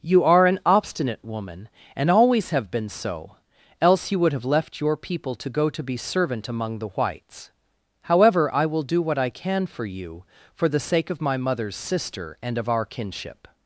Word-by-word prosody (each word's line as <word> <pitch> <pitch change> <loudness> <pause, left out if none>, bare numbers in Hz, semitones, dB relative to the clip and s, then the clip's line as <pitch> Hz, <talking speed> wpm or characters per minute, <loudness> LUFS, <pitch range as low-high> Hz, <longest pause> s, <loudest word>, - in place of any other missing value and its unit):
"You 180 +1 +5
are 180 +2 +8
an 185 +1 +2
obstinate 165 - +2
woman, 105 -3 -10 0.3
and 140 +5 0
always 230 +2 +5
have 135 - -2
been 110 -3 -4
so; - - -8 0.4
else 175 +3 +4
you 195 - 0
would 165 -3 +3
have 130 -2 -5
left 150 +4 0
your 150 +1 0
people 150 -5 -6
to 135 - -8
go 150 +3 +1
to - - -8
be 130 0 -5
servant 125 - -2
among 115 -2 -5
the 110 - -6
whites. 95 - -6 0.5
However, 175 -4 +5
I 145 - +2
will 160 0 -2
do 170 +5 0
what 155 -4 -1
I 130 -1 +1
can 190 +7 -3
for 120 - -8
you, 90 -3 -11 0.3
for 165 - +2
the 150 -1 0
sake 165 +4 -1
of 175 -5 -6
my 135 -3 0
mother's 125 -6 -3
sister 95 - -5
and 120 0 -5
of 115 -1 -4
our 115 -2 0
kinship." 100 -3 -10
140 Hz, 200 wpm, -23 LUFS, 115-170 Hz, 0.5 s, are